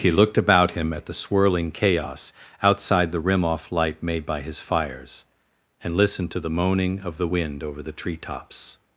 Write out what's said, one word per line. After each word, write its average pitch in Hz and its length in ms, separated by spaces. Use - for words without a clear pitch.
He 95 80
looked 101 260
about 90 360
him 80 220
at 78 120
the 85 80
swirling 92 580
chaos 78 640
outside 98 480
the 85 80
rim 92 260
off 82 260
light 80 320
made 82 220
by 76 160
his 78 180
fires 69 680
and 85 100
listened 95 360
to 92 100
the 80 80
moaning 92 520
of 87 180
the 87 100
wind 80 380
over 73 180
the 73 100
treetops. - 840